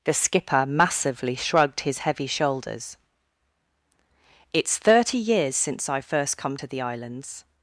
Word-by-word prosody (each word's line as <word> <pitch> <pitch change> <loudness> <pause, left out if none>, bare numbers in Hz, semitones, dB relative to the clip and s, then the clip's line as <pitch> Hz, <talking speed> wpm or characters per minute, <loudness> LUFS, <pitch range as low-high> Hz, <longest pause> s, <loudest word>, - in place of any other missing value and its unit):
The 155 - +1
skipper 145 -5 +2
massively 140 -4 0
shrugged 145 0 +2
his 140 -2 -4
heavy 145 -3 -3
shoulders. 130 -3 -4 1.6
"It's - - +2
thirty 235 +3 +5
years 220 - 0
since 145 -1 -1
I 135 -1 -2
first 145 0 -2
come 140 0 -6
to 140 - -11
the 135 -1 -8
islands. 120 +1 -9
140 Hz, 135 wpm, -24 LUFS, 130-155 Hz, 1.6 s, thirty